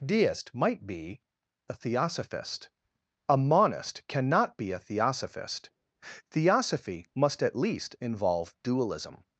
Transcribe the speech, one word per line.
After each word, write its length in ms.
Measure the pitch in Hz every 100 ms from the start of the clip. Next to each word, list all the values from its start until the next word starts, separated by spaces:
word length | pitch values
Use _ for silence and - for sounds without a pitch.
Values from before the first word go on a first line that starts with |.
Deist 500 | 139 220 143 82 -
might 340 | 120 190 233 101
be 340 | 87 80 98 _ _ _ _ -
a 60 |
Theosophist. 960 | - 120 117 165 - - 80 - - - _ _ _ _ _ -
A 80 | 135
Monist 680 | 135 165 208 135 - - -
cannot 480 | 147 131 175 233 -
be 160 | 101
a 60 | 90
Theosophist. 920 | - 104 120 131 95 95 95 - - _ _ _ - - _
Theosophy 760 | 160 165 226 240 151 - 85 -
must 280 | 135 143 -
at 140 | 135 113
least 400 | 202 - - -
involve 540 | 123 110 98 87 85 _
Dualism. 600 | 120 127 113 80 78 - _